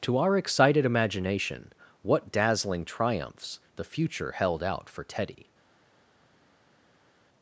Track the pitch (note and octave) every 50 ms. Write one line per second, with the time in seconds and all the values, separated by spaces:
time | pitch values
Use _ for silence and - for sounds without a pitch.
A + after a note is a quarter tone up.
0 | - - B2 C3 D#3+ F#3+ G3+ G3 - - - - C3 C#3 D3 D3+ C3 B2+ A#2 A#2
1 | A2+ G#2+ G2+ G2 F2+ F#2 G2+ F#2+ - - D2 B1 A#1 - - _ - - _ _
2 | - F#2+ - E3 - - - G#2 G#2 A2+ A2+ G2 - G2+ F#2 F2 E2 - - -
3 | A2+ A#2+ A#2 F2 C2+ A#1 - - - - - - _ _ _ - - - - D3+
4 | D#3+ D3+ - - D#2+ C2 - - G2+ F#2 E2+ D2+ E2 F#2+ E2+ - - - - -
5 | E2 - - A#2 - - - - - _ _ _ _ _ _ _ _ _ _ _
6 | _ _ _ _ _ _ _ _ _ _ _ _ _ _ _ _ _ _ _ _
7 | _ _ _ _ _ _ _ _